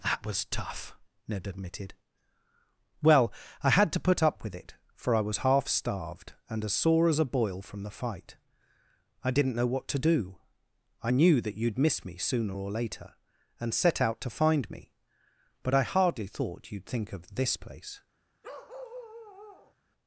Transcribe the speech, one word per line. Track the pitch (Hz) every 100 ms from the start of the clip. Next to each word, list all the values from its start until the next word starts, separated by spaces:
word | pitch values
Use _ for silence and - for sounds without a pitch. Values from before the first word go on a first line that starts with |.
"That | - -
was | 110 98
tough!" | - - 98 - - - _ _ -
Ned | 101
admitted. | 98 95 92 - 98 - _ _ _ _ _ _ _ _ _ _
"Well, | 151 147 120 - - -
I | 143
had | - 196
to | 170
put | - 180
up | 160 -
with | 104
it, | 87 - - _
for | _ -
I | 113
was | 104 104
half | 131 135 -
starved, | - - 98 82 82 - - _
and | 110
as | 104
sore | - 160 165 165
as | 151
a |
boil | 139 131 107 92
from | - 101
the | 101
fight. | - 123 90 - - _ _ _ _ _ _ _ _
I | 131
didn't | 131 131
know | 117 123
what | 127 -
to | 139
do. | 156 165 92 95 _ _ _ _ _ _
I | -
knew | 127 175 139
that | 101
you'd | 104 113 107
miss | 151 -
me | 92 87
sooner | - 123 107
or | 98 98
later, | 107 117 - - _ _ _ _ _
and | 120
set | - 175 -
out | 120 113
to | 123
find | - 156 156 -
me, | - - _ _ _ _ _ _ _
but | -
I | 135
hardly | 123 190 185 139 98
thought | - 110 82 -
you'd | 101 -
think | 123 104
of | 92 -
this | - 131
place. | - - 67 - - _ _ _ _ - 587 - 523 480 494 453 453 440 381 427 392 403 _ _ _